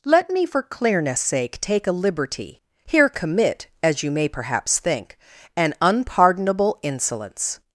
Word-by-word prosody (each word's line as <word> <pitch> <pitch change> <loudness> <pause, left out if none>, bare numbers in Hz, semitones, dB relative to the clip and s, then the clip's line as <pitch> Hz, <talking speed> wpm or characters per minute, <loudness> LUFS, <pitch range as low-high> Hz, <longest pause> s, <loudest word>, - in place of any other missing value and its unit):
Let 335 +6 +4
me 370 -2 +1
for 280 -5 -2
clearness' 170 - 0
sake 125 -1 -1
take 205 0 -1
a - - +3
liberty 180 -7 -4 0.2
here 290 -3 +6
commit, 175 -2 -1
as 160 -4 +2
you 150 - -3
may 150 0 0
perhaps - - 0
think, - - -4 0.4
an 160 -3 +1
unpardonable 195 0 +3
insolence. 120 -8 -3
180 Hz, 140 wpm, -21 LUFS, 150-225 Hz, 0.4 s, here